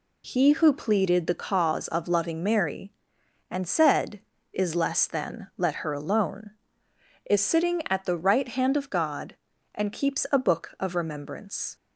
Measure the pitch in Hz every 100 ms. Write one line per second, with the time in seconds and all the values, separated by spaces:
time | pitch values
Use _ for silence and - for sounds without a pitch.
0 | _ _ - 247 277 294 320 277 - 208
1 | 185 180 170 170 - 190 165 - - 170
2 | 160 170 170 160 185 220 165 - 190 _
3 | _ _ _ _ _ 185 175 - 311 160
4 | 123 196 _ _ _ - 180 165 160 165
5 | - 156 147 - 190 - 175 - 160 147
6 | 156 220 170 - - _ _ _ _ _
7 | _ _ - 202 - 330 349 349 - 190
8 | - 170 180 240 - 254 254 277 277 180
9 | 156 143 147 - _ _ _ - 208 208
10 | 277 277 - 262 254 160 - - 190 175
11 | 165 151 143 139 196 - - - _